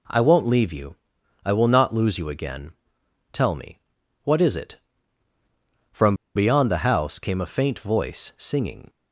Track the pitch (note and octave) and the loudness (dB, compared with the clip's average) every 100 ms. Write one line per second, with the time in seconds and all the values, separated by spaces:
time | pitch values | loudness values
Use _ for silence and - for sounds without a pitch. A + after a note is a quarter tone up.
0 | - A#2 A#2+ E3+ C3+ B2 G2+ D2 C#2 - | -2 2 6 4 4 2 0 -4 -12 -16
1 | _ _ _ _ G2 G#2 A#2 B2+ C3 A2+ | _ _ _ _ -2 2 4 4 4 2
2 | A2+ F#2 D2+ D2 D2 C2+ D2+ _ _ _ | 0 0 -6 -6 -8 -8 -12 _ _ _
3 | _ _ _ - G3+ D2 - - _ _ | _ _ _ -2 -2 -2 -10 -20 _ _
4 | _ _ - D#3 E3+ F2 - - _ _ | _ _ -2 2 2 0 -10 -20 _ _
5 | _ _ _ _ _ _ _ _ _ - | _ _ _ _ _ _ _ _ _ 0
6 | G#2+ G2 _ G2+ G#2 C#3+ B2+ E2+ B2 A#2+ | 2 2 _ -2 2 2 0 0 0 0
7 | D2+ - - F#2 F2+ - C#3 A#2 G2+ G#2+ | -2 -6 -6 -4 -4 -2 -4 -4 -2 -2
8 | C2 - - _ - D3 F#2 G#1 - _ | -2 -8 -14 _ -4 -4 -4 -8 -20 _
9 | _ | _